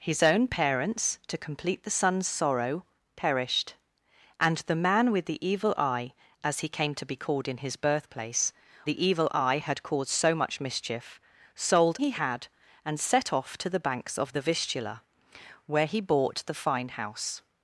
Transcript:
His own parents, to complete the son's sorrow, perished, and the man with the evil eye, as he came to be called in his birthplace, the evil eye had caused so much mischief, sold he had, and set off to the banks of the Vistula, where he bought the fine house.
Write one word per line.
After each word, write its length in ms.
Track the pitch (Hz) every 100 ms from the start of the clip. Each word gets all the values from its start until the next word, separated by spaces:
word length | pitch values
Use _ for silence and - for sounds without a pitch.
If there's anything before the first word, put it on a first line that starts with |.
His 220 | - 156
own 240 | 160 190 254
parents, 720 | - 143 131 160 233 - - -
to 100 | 180
complete 460 | - 143 175 190
the 120 | -
son's 320 | - 185 185 180
sorrow, 580 | - 151 127 120 160 - _ _
perished, 600 | - 165 135 127 - - - _ _ _ _ - -
and 180 | 165 165
the 180 | -
man 360 | 165 180 208 247
with 160 | 202 165
the 100 | 156 180
evil 280 | 196 214 -
eye, 360 | 143 123 123 _ _ _
as 180 | 147 143
he 160 | 156 -
came 180 | 147
to 100 | 143
be 100 | 143
called 320 | 135 - 139 135
in 100 | 123
his 180 | 135
birthplace, 760 | - 147 151 - 123 113 117 - _ _ -
the 220 | - 147
evil 240 | 180 170 156
eye 260 | 151 131 143
had 240 | 151 143
caused 260 | - 147 135
so 260 | - 165
much 260 | 165 - -
mischief, 600 | 135 - - 117 - - _ _ -
sold 440 | - - 180 165 165
he 120 | 285
had, 380 | 226 139 123 - _ _ -
and 160 | 151 151
set 320 | - - -
off 240 | 135 - -
to 120 | 180
the 100 | 180
banks 380 | 147 123 - -
of 140 | -
the 100 | 147
Vistula, 600 | 139 165 - 135 107 110 _ _ _ - - - -
where 180 | 151 156
he 160 | 220
bought 400 | 190 147 131 - -
the 120 | 151
fine 280 | 156 127 127
house. 560 | - 107 107 - - _ _